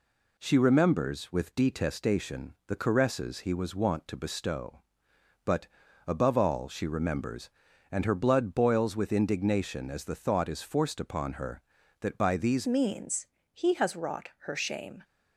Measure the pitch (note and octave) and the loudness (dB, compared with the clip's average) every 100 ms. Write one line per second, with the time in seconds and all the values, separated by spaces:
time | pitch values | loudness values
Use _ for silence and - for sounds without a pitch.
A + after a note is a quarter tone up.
0 | _ _ _ _ - C#3 B2+ C#3 F3 G2+ | _ _ _ _ 2 6 6 6 6 4
1 | C2+ C#2+ - F2+ E2+ - B2+ - E2 - | 0 -6 -4 -2 -2 0 0 2 -2 0
2 | A2+ G2+ - C2+ C2 - _ G2 - A#2 | 0 0 -2 -10 -12 -16 _ -2 2 2
3 | C3+ - B1+ - G2 F2 F2+ F2+ G#2+ D#2+ | 2 -2 -8 -6 -2 -2 -2 -2 0 -2
4 | - C2+ D2+ - G2 D2 A#1+ - _ _ | -6 -10 -8 -6 -4 -4 -8 -16 _ _
5 | _ _ _ _ - F2 - _ _ _ | _ _ _ _ 0 0 -2 _ _ _
6 | - D#2+ B2 B2 F#2 C2 C2 - E2 D#2 | -6 2 4 4 2 2 -6 -6 -4 0
7 | E2 D2 B1+ A#1 - _ _ _ _ G2 | 0 -2 -4 -10 -14 _ _ _ _ -2
8 | G2+ F#2 B2 C3 A2 B2 A#2+ A2+ A2+ G#2 | 0 2 4 2 2 2 4 4 0 -2
9 | G2 G#2 G#2 G2 G2+ G2+ F2+ C#2 C2 C#2+ | 0 2 2 2 2 2 0 -6 -8 -8
10 | - - - F#2+ E2+ D2+ - C#3+ D3+ - | -8 -6 0 0 0 -6 -4 -2 -2 -4
11 | - E2+ C#2 C2+ C2 A#1+ _ _ _ _ | -6 -4 -4 -6 -8 -10 _ _ _ _
12 | G#2+ - G2 F#2 A2+ C3 B3 B3+ A#3+ - | -8 0 0 2 0 0 0 0 0 -4
13 | - - - _ _ - F4 F4+ G#3+ F3 | -8 -8 -8 _ _ -2 0 2 -2 -2
14 | D#3 - - _ - D3 - - - - | -6 -6 -10 _ -8 -6 -6 -6 -12 -16
15 | - _ _ | -20 _ _